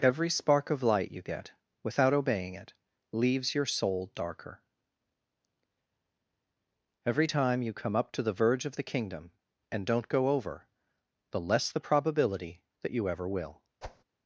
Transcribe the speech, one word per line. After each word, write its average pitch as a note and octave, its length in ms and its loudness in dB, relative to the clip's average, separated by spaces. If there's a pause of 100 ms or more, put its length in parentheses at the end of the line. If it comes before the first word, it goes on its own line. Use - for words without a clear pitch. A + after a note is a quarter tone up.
Every D3+ 300 2
spark - 400 2
of C#3 100 -2
light G#2+ 300 2
you F#2+ 100 -8
get F2 300 -8 (320)
without C3 280 4
obeying A2+ 440 0
it, F#2 180 -16 (380)
leaves B2+ 440 0
your C#3+ 100 0
soul F#2+ 480 -2
darker. E2+ 480 -8 (2500)
Every C3 220 2
time B2+ 380 2
you A2+ 100 -2
come G#2 220 -4
up A#2+ 180 0
to B2+ 100 -4
the A2 100 0
verge A#2+ 320 2
of C3+ 100 -8
the C#3+ 80 -6
kingdom F2+ 480 -6 (400)
and G2 140 -4
don't A#2 240 0
go C3 200 2
over, A2+ 380 -4 (640)
the F#2 100 -2
less G2+ 300 2
the - 100 -4
probability C3 840 0 (180)
that - 100 -4
you A2 160 0
ever F2+ 200 -2
will. F2 360 -4 (640)